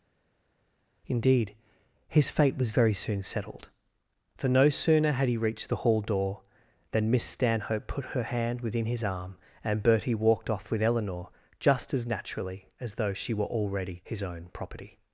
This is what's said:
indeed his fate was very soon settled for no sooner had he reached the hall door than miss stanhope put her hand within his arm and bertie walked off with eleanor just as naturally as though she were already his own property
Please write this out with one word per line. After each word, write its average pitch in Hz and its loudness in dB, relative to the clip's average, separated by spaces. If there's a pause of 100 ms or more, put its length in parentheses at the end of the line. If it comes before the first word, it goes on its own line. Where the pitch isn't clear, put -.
(1080)
indeed 123 2 (520)
his - 4
fate 147 2
was 120 -2
very 113 4
soon 101 -4
settled - -6 (680)
for 135 -2
no 131 6
sooner 156 2
had 131 0
he 117 0
reached 110 -2
the 107 0
hall 110 2
door 98 -2 (500)
than 110 2
miss 120 4
stanhope 113 0
put - -6
her 120 -4
hand 120 -4
within 113 -2
his 117 -2
arm 92 -4 (280)
and 107 -2
bertie 113 4
walked 110 2
off 101 -6
with 107 -2
eleanor 107 -2 (280)
just 139 2
as 120 -2
naturally 98 -6 (120)
as 117 -8
though 101 0
she - -4
were 104 0
already 98 -2
his 101 -6
own 87 -8
property - -12 (140)